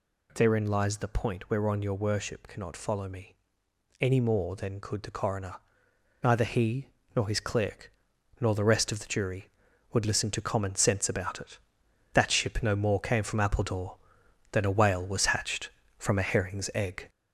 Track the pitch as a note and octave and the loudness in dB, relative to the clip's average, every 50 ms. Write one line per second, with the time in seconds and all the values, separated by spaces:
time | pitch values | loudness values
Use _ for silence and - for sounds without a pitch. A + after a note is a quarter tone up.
0 | _ _ _ _ _ _ - - A#2 A2+ A2 G#2+ G#2 G#2 G#2 G2+ G2+ G#2 G#2 - | _ _ _ _ _ _ 2 4 4 4 6 4 2 2 2 2 2 0 0 -4
1 | - G2 - - - A#2 F#2 F2+ - - A2+ G#2 G#2 G#2+ G#2 G#2 G2+ G2+ G2 F#2+ | -6 -4 -4 -2 -2 -2 -4 -6 -4 -2 -2 0 0 0 0 0 0 -2 -2 0
2 | G#2 G#2 G#2 G2+ - - - - - - - G#2+ G2 E2+ - - - - G#2+ G2+ | 0 0 0 0 -2 -6 -12 -14 -16 -14 -10 -10 -10 -10 -10 -8 -4 -4 -4 -2
3 | G2 F#2+ F#2+ F#2 F2+ - _ _ _ _ _ _ _ _ _ _ _ _ _ _ | -4 -8 -10 -12 -16 -18 _ _ _ _ _ _ _ _ _ _ _ _ _ _
4 | C#3 B2+ C3 C3 A#2+ A2+ A2 G#2 E2+ F2 F#2+ - - G2 G2 G2 - - G#2+ G2+ | 2 2 4 4 4 4 2 2 0 -2 -4 -6 -6 -8 -8 -8 -8 -8 -8 -8
5 | - - - - - G2+ G2 G2 F#2+ F2+ F2 - _ _ _ _ _ _ _ _ | -8 -10 -6 -2 -2 -2 -2 -2 -8 -10 -12 -14 _ _ _ _ _ _ _ _
6 | _ _ _ _ - B2+ A#2+ A2 A#2 - - B2+ A#2 A2 A#2 C3+ C#3 - _ _ | _ _ _ _ 2 2 4 4 2 0 2 2 2 2 0 -4 -8 -12 _ _
7 | _ _ - B2+ G#2+ G2 G#2+ - - - - A#2+ G2+ G2 - - - - _ _ | _ _ -2 -2 -2 0 -2 -4 -4 -2 0 0 0 0 -4 -10 -20 -20 _ _
8 | _ _ _ _ _ _ - _ A#2+ A2+ G#2 G#2 G2+ A2 A2 G#2 - - A2+ G#2 | _ _ _ _ _ _ -8 _ 0 0 2 4 4 4 4 4 2 -2 -4 -8
9 | - - - A#2 G2+ F#2 F#2 F#2+ - _ _ _ _ _ _ _ _ _ - B2 | -6 -4 -4 -2 -2 -4 -6 -10 -12 _ _ _ _ _ _ _ _ _ 0 0
10 | G#2 G#2+ A2 - - G#2+ - - - - - A2+ G2+ F#2+ F#2+ - - - G2+ F#2+ | 2 2 0 0 0 0 -2 -4 -4 -2 -2 -2 -2 -2 0 2 2 2 4 2
11 | - - - G2 F2+ - - - - - - - _ _ _ _ _ _ _ _ | -2 -2 -2 -4 -4 -6 -8 -8 -14 -16 -18 -20 _ _ _ _ _ _ _ _
12 | _ _ _ C#3 A2 - - - - - - - - A2 G2+ G2+ G#2 G#2 G2+ F#2+ | _ _ _ 2 2 4 0 0 0 0 -2 0 2 2 2 2 2 2 2 2
13 | - - B2 A2 G#2 - - G#2+ G2+ G2+ - - G2+ - G2 F#2 F2+ F#2+ - _ | 2 0 0 0 0 -2 0 0 2 2 2 0 0 -2 -2 -6 -6 -8 -12 _
14 | _ _ _ _ _ _ _ _ _ _ - A2+ G2 G2 G2 G#2+ G#2+ G#2 F#2 F2+ | _ _ _ _ _ _ _ _ _ _ 0 2 2 2 4 6 6 6 4 0
15 | F2+ F#2+ F#2+ G2 - - - - - - - - - - _ _ _ _ _ _ | -2 -4 -2 0 2 2 0 0 -2 -6 -6 -6 -8 -12 _ _ _ _ _ _
16 | - - G#2 G2 F#2+ - - A2 F#2 F#2 G2+ G2 F#2+ - - A2 G#2 F#2 F#2 - | -2 0 0 2 0 2 2 2 2 0 -6 -6 -6 -4 -2 -2 -4 -4 -6 -10
17 | - - _ _ _ _ | -14 -16 _ _ _ _